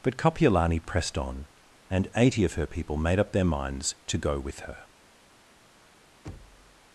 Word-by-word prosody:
But 130 - -1
Kapiolani 95 - +4
pressed 80 - -3
on, 65 +2 -7 0.4
and 95 0 -1
eighty 120 -2 +5
of 85 - +1
her 75 -4 -3
people 80 -2 -6
made 85 +5 +1
up 105 - +1
their 100 -3 +3
minds 70 -4 -2
to - - -1
go 70 -1 -2
with 70 0 -10
her. - - -14
85 Hz, 145 wpm, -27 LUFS, 70-100 Hz, 0.4 s, eighty